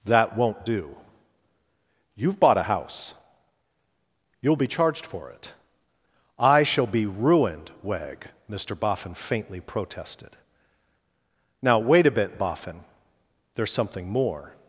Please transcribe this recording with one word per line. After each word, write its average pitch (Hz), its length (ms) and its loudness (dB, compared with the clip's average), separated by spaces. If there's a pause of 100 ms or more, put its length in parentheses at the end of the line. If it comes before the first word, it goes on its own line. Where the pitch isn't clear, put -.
THAT 107 320 4
won't 110 300 0
do. 98 260 -4 (1200)
You've 180 240 -2
bought 127 180 8
a 90 60 2
house. 87 540 -6 (1300)
You'll 147 160 2
be 135 100 0
charged 165 400 -2
for 73 240 -12
it.' - 220 -20 (880)
'I 139 240 6
shall 135 240 0
be 107 200 0
ruined, 101 640 2 (100)
Wegg!' 80 480 -8 (180)
Mister 104 280 -8
Boffin 95 400 -4
faintly 104 440 -6
protested. - 760 -10 (1300)
'Now, 123 160 6
wait 147 280 6
a 143 60 6
bit, 104 260 -2
Boffin; 87 460 -6 (720)
there's 110 180 -4
something 95 360 -4
more. 101 460 -4 (140)